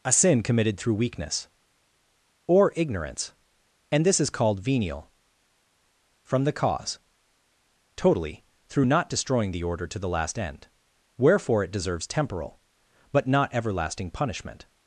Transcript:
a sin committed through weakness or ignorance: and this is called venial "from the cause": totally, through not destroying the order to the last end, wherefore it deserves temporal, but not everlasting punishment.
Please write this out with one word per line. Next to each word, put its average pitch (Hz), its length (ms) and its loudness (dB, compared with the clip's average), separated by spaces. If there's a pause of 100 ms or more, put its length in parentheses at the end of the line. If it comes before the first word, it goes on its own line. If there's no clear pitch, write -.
a 131 80 0
sin 139 300 6
committed 110 360 2
through 113 180 0
weakness 101 520 -4 (1000)
or 185 280 6
ignorance: 95 580 -4 (580)
and 147 120 4
this 185 160 4
is - 120 0
called 107 280 0
venial 95 520 -2 (1120)
"from 131 200 0
the 143 80 2
cause": - 460 -2 (1000)
totally, - 480 0 (240)
through 139 160 2
not 147 260 2
destroying 117 400 -2
the 85 140 -4
order 85 240 -4
to - 100 -10
the 90 180 -4
last 82 220 -4
end, 78 300 -8 (500)
wherefore 127 460 2
it 90 80 -6
deserves 90 340 -4
temporal, 104 540 -6 (520)
but 143 140 2
not 135 300 0
everlasting 92 560 -4
punishment. - 560 -8 (200)